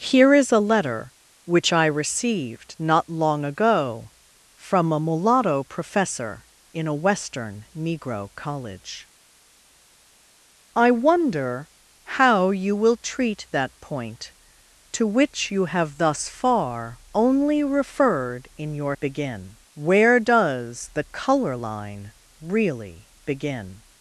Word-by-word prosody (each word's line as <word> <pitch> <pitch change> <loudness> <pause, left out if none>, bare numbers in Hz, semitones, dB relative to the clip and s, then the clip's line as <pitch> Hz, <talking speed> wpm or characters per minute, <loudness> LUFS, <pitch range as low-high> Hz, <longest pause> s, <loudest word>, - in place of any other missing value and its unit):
Here 265 +1 +7
is 280 -3 +5
a 225 - +6
letter 200 - 0 0.3
which 175 0 +3
I 165 -2 +4
received 150 - -2
not 160 +1 +2
long 155 -3 -1
ago 145 - 0 0.5
from 175 -4 0
a 155 - 0
mulatto 165 - +1
professor 160 - -4 0.3
in 160 -1 -5
a 150 -1 -3
Western 125 - -3
Negro 140 -11 -7
college: 130 -11 -11 1.7
"I 235 +1 +6
wonder 230 - +1 0.5
how 230 -9 +6
you 200 +1 -1
will 225 +3 +3
treat 230 -3 -4
that 130 -2 -3
point 120 -6 -11 0.6
to 230 - 0
which 260 +5 +1
you 195 -1 0
have 165 -5 -3
thus 155 -3 0
far 125 - -2
only 275 +7 +3
referred 245 - -1
in 150 0 -8
your 145 -1 -4
begin, 130 -9 -7 0.2
'Where 205 +10 +5
does 135 - +1
the 150 0 -3
colour 265 - -1
line 105 -3 -10 0.3
really 140 - -3 0.2
begin?' 130 -9 -7
160 Hz, 110 wpm, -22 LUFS, -, 1.7 s, Here